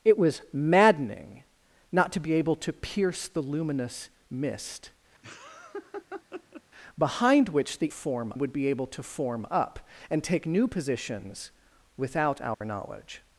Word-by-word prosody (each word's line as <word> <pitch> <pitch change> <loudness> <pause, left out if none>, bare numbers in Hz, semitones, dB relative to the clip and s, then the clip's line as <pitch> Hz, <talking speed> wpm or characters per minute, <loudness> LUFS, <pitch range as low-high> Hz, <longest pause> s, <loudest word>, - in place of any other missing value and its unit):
It 220 -1 +8
was 165 -7 +3
maddening 155 - +5 0.5
not 180 0 +4
to 195 - -1
be 160 -1 -2
able 160 0 +3
to 160 0 -5
pierce 195 +1 -2
the 160 - -3
luminous 140 -4 -4 0.2
mist, 135 +3 -7 2.1
behind 260 +2 +5
which 145 -2 0
the 160 -2 -1
form 120 -9 -5
would 135 +1 -3
be 140 0 -1
able 135 -2 -1
to 130 - -11
form 120 -7 -5
up - - -1 0.3
and 155 -1 0
take 170 +1 -1
new 190 +10 +3
positions 120 - -6 0.5
without 140 +2 -1
our 110 -2 -5
knowledge. 105 -3 -10
145 Hz, 130 wpm, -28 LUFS, 130-170 Hz, 2.1 s, It